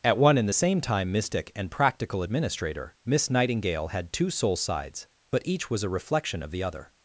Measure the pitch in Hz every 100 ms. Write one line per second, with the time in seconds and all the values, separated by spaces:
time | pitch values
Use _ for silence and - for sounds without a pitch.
0 | - 107 143 139 104 101 175 190 117 104
1 | 92 104 - 92 - - 95 - 139 -
2 | 104 98 90 127 151 - 80 73 65 _
3 | 117 147 - 127 123 117 95 80 82 92
4 | 87 - 180 - 110 90 - 78 71 -
5 | - _ _ 131 - 180 - 110 101 90
6 | - 156 - 90 73 90 92 71 - _